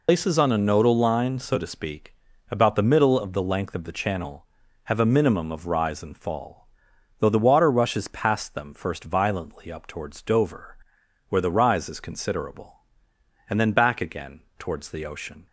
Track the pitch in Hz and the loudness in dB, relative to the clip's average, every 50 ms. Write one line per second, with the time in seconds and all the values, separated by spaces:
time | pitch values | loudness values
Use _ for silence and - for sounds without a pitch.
0 | _ - 180 175 - 196 160 160 147 135 117 104 101 104 104 104 113 120 117 117 | _ 2 2 2 2 0 2 2 4 4 4 2 4 4 4 6 6 6 4 4
1 | 120 113 113 117 123 127 131 123 - - - 85 85 - - - 82 80 76 76 | 2 2 2 0 0 -2 -4 -6 -4 -4 -4 -4 -2 -6 -10 -10 -8 -10 -10 -10
2 | - - - _ _ _ - - _ - - 98 110 107 104 - 104 117 143 156 | -16 -20 -20 _ _ _ -20 -20 _ -10 0 2 2 4 4 2 2 4 4 6
3 | 143 135 131 123 104 95 90 98 92 92 95 98 101 - - 92 80 82 85 - | 6 4 4 2 -2 -2 -4 -4 -2 0 -2 -2 -2 -4 -8 -10 -10 -8 -10 -4
4 | - 107 95 90 82 71 71 71 _ _ _ _ _ _ _ _ _ - 98 107 | -4 -4 -2 -2 -6 -8 -10 -14 _ _ _ _ _ _ _ _ _ -2 0 2
5 | 113 113 123 143 151 135 107 87 80 80 80 78 85 87 85 80 80 78 76 76 | 2 4 4 4 4 4 2 0 -2 -6 -8 -8 -4 -2 0 0 0 -2 -4 -8
6 | - 76 73 _ - 87 78 71 - - - _ _ _ _ _ _ _ _ _ | -12 -14 -16 _ -8 -8 -8 -8 -10 -14 -20 _ _ _ _ _ _ _ _ _
7 | _ _ _ _ 110 107 104 110 107 123 139 151 170 156 123 120 117 - - 110 | _ _ _ _ 2 2 4 4 4 6 6 6 4 4 4 2 0 0 -2 -6
8 | 98 - - - - 110 107 - - - _ - 71 73 - - - 90 82 - | -8 -8 -12 -2 0 0 0 0 -4 -12 _ -12 -12 -12 -18 -8 -6 -6 -6 -6
9 | - 82 90 92 98 107 101 90 80 73 - - - 82 82 80 - - - 85 | -8 -2 0 0 2 2 0 -4 -8 -10 -16 -18 -14 -14 -14 -14 -14 -14 -12 -12
10 | 76 71 - - - - 110 113 107 85 - - - - - - - _ _ _ | -12 -12 -14 -14 -2 2 2 2 2 0 -4 -14 -18 -20 -20 -20 -20 _ _ _
11 | _ _ _ _ _ _ 104 95 87 90 85 107 123 123 104 85 71 - 78 - | _ _ _ _ _ _ -2 0 0 2 2 2 4 4 2 0 -2 -8 -12 -12
12 | - - - - - - - 82 71 69 69 - - - - _ _ _ _ _ | -12 -12 -12 -8 -6 -4 -4 -4 -6 -8 -12 -16 -20 -20 -20 _ _ _ _ _
13 | _ _ _ _ _ _ _ _ _ - - 107 113 110 101 120 117 120 120 - | _ _ _ _ _ _ _ _ _ -4 0 2 2 2 4 4 2 2 0 -2
14 | 92 82 - 73 71 69 67 76 _ _ _ _ - - 82 73 69 - - 80 | -8 -8 -8 -12 -12 -14 -16 -20 _ _ _ _ -6 -6 -6 -6 -8 -12 -10 -10
15 | 78 76 73 - - - 73 82 - _ | -10 -10 -10 -12 -14 -14 -16 -18 -20 _